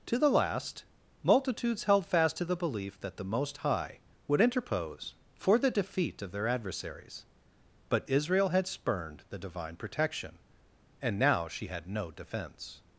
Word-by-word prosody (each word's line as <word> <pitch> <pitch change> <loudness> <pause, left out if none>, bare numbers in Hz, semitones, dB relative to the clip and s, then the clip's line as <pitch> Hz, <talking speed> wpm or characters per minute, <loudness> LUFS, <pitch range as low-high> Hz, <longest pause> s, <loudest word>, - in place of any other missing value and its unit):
To 235 - +1
the 295 +3 +6
last, - - +1 0.4
multitudes 240 -4 +3
held 200 -3 +5
fast 165 -3 +3
to 175 - -1
the 180 +1 -1
belief 100 - -4
that 95 -2 -8
the 95 - -6
Most 130 +9 -2
High - - -2 0.3
would 145 +5 +4
interpose 245 +1 0 0.2
for 210 +5 +5
the 270 +1 +3
defeat 190 - -1
of 100 -3 -7
their 100 +3 -2
adversaries. 115 -7 -5 0.6
But - - 0
Israel 180 +8 +3
had 185 +1 +2
spurned 80 - -4
the 100 - -8
divine 85 -3 -8
protection, - - -3 0.6
and 100 - -1
now 85 -4 +4
she 105 +5 -7
had 85 -2 -7
no 100 -3 -4
defense. - - -9
140 Hz, 155 wpm, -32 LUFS, -, 0.6 s, the